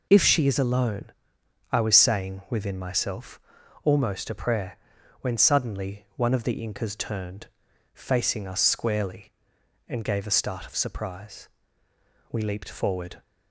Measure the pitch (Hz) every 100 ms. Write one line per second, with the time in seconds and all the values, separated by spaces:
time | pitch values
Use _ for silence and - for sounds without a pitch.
0 | _ 196 - - 139 131 127 127 123 101
1 | - _ _ _ _ _ _ 123 110 -
2 | - 104 95 95 - 113 101 95 90 -
3 | 104 98 - - _ - - - 151 147
4 | 117 95 - 110 - 113 95 - _ _
5 | - - 127 117 - 143 123 98 98 101
6 | _ - 120 127 113 - 110 101 107 -
7 | - 101 90 98 - _ _ _ _ -
8 | - 127 - 113 95 92 - - 117 107
9 | 98 104 - _ _ _ _ _ - 127
10 | 110 101 101 - - 90 - - 113 -
11 | 101 90 104 - - _ _ _ _ _
12 | _ _ _ 117 107 101 - - 107 92
13 | 87 - _ _ _